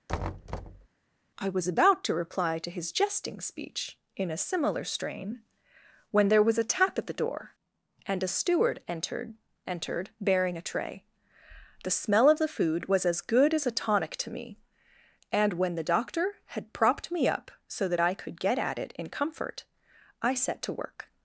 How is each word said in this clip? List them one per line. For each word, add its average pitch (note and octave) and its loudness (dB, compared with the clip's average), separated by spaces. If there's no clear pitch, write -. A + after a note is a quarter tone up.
I G3 -2
was F3+ 0
about D4 4
to F#3 0
reply E3 -2
to E3+ -8
his F3 -6
jesting - 0
speech - -8
in F#3 -2
a E3 -2
similar C4+ 0
strain F3+ -6
when G3+ 6
there G#3 6
was A3+ 4
a A3+ 0
tap F#4 0
at - -4
the - -6
door, - -4
and F#3+ -2
a F#3 0
steward F3+ 2
entered - -6
entered F3 -6
bearing F#3 0
a E3+ -10
tray. - -8
The F#3 -4
smell A3 6
of D4+ 6
the D#4 0
food E3 0
was F#3 2
as F3 0
good C#4 4
as D#4 0
a B3 0
tonic - 0
to - -8
me, - -10
and G#3 2
when F3 0
the D#3+ -4
doctor A#3+ 0
had - -8
propped - 2
me E4 2
up - -2
so - 0
that E3+ 2
I F3 2
could F3 -10
get A#3 2
at D3+ -2
it - -8
in D#3+ -6
comfort, - -4
I C4 2
set - -2
to F#3 -4
work. - -10